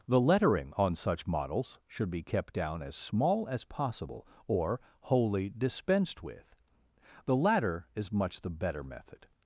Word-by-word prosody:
The 125 +1 +6
lettering 125 - +5
on 100 -4 +3
such - - -2
models - - -2
should - - -3
be 85 -1 -5
kept - - -3
down 80 +1 -3
as 70 -1 -9
small 195 - +1
as 125 -3 -4
possible, 135 -6 -6 0.2
or - - 0 0.2
wholly 105 -7 +2
dispensed 160 - 0
with. - - -14 0.7
The 130 - +4
latter 135 - +3
is 105 -3 -5
much 100 -3 -1
the 95 - -6
better 80 -3 -4
method. 65 -2 -16
105 Hz, 150 wpm, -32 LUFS, 85-130 Hz, 0.7 s, The